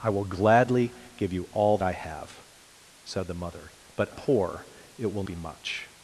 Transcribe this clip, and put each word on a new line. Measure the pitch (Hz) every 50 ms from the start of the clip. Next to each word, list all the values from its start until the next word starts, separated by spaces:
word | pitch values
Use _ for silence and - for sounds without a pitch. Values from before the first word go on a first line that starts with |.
| -
"I | 113
will | 101 98 101
gladly | 95 98 87 101 107 113 120 127 120 123 123 120 120 - - - - -
give | - 104 90 90
you | 92 87 -
all | - 107 104 104 104 98 98
I | 92 87
have," | - - 82 76 71 - - - - - - - - - - - - - - - - -
said | - - 98 92
the | 87 87
mother, | 87 87 87 - 87 76 - - - - - -
"but | - 104 -
poor, | - - - - 139 110 92 85 - - - - - - - - -
it | - 120 101
will | 92 101 95
be | 92 90
much." | 85 82 80 73 - - - - - - - - -